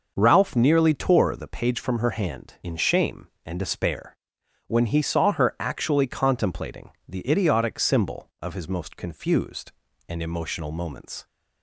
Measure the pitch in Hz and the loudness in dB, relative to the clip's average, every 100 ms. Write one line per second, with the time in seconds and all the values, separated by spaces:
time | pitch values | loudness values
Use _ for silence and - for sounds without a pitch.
0 | _ - 110 165 196 120 131 165 160 151 | _ 2 6 6 4 4 4 6 4 2
1 | - 175 87 58 76 - 120 123 - 117 | 4 4 4 0 -8 -2 -2 -2 -2 0
2 | 117 - 92 67 - - 87 80 - 180 | 0 0 -4 -4 -14 -12 -8 -4 0 0
3 | 117 50 - _ - 90 95 - 92 67 | 0 -6 -20 _ -8 -6 -4 -2 -2 -2
4 | - _ _ _ _ _ _ 117 117 147 | -10 _ _ _ _ _ _ 0 2 0
5 | - 147 180 175 123 _ 120 - - 143 | 2 2 2 2 0 _ -8 -6 0 0
6 | 135 - 135 127 101 - 69 52 - _ | 0 0 0 2 0 -2 -6 -8 -16 _
7 | - 92 - 170 175 113 113 - - 131 | -10 -6 0 2 4 2 0 -2 0 2
8 | 85 - - _ 87 87 80 92 78 - | 2 -4 -14 _ -8 -6 -4 -6 -6 -8
9 | 90 80 170 151 - - - _ _ _ | -10 -6 0 0 0 -10 -16 _ _ _
10 | - 85 82 85 82 - 76 82 85 62 | -8 -6 -4 -4 -4 -6 -6 -4 -6 -8
11 | - - - _ _ _ | -12 -16 -16 _ _ _